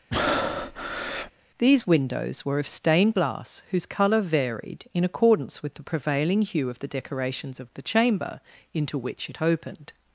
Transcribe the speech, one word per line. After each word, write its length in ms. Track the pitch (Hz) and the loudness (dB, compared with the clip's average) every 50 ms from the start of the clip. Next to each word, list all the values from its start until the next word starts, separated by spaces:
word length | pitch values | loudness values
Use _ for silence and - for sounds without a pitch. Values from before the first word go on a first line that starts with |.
| _ _ - - - - 285 - - - - - - - - - - - - - - - - - - - _ _ _ _ _ - | _ _ -2 0 0 2 0 0 -2 -2 -4 -6 -8 -10 -12 -12 -10 -8 -8 -8 -8 -6 -8 -8 -10 -12 _ _ _ _ _ 2
These 260 | 233 262 277 254 - | 4 6 6 6 6
windows 580 | 190 170 147 135 123 123 117 117 123 131 - - | 4 4 4 4 0 -2 -2 -2 -2 -4 -4 -2
were 140 | 139 139 | -2 -2
of 100 | 143 143 | -2 0
stained 460 | - - - - 165 156 170 202 220 | -2 -2 0 4 4 6 6 6 4
glass 500 | 220 196 156 131 110 - - - - - - - | 4 2 0 0 -2 -6 -8 -8 -8 -10 -6 -2
whose 140 | - 180 - | -2 -2 -2
color 360 | _ - - 202 202 214 220 | _ 0 2 2 4 4 2
varied 640 | 202 170 156 147 131 123 117 104 - - - - - _ _ | 2 2 2 2 2 0 -2 -6 -8 -10 -12 -12 -14 _ _
in 100 | 175 180 | -2 -2
accordance 580 | 180 - - 233 233 220 165 135 - - - | 0 2 4 6 6 6 4 2 -6 -8 -8
with 120 | - 143 _ | -8 -8 _
the 100 | - 139 | -10 -6
prevailing 600 | - - 147 - 151 143 139 151 165 190 214 214 | -4 -4 -2 0 0 0 0 2 2 2 2 0
hue 260 | - - 156 135 123 | 0 0 -2 -2 -2
of 100 | 120 - | -4 -6
the 80 | - | -10
decorations 720 | - - 135 - - 143 131 131 131 131 - - 139 127 - | -6 -6 -8 -6 -4 -4 -4 -2 -4 -4 -6 -8 -8 -10 -10
of 140 | 127 - _ | -12 -12 _
the 100 | - - | -12 -10
chamber 560 | - - 220 233 247 220 175 - - - - _ _ - - _ _ - | 0 0 2 2 2 0 0 -4 -6 -8 -12 _ _ -20 -20 _ _ -4
into 240 | 160 151 - - | -4 -2 -2 -4
which 320 | 135 117 123 117 - - - | -4 -4 -6 -6 -6 -10 -10
it 120 | 131 - | -4 -2
opened. 500 | 156 165 165 160 - 127 120 - 147 - - _ _ _ | 0 0 0 0 -2 -12 -14 -14 -18 -20 -20 _ _ _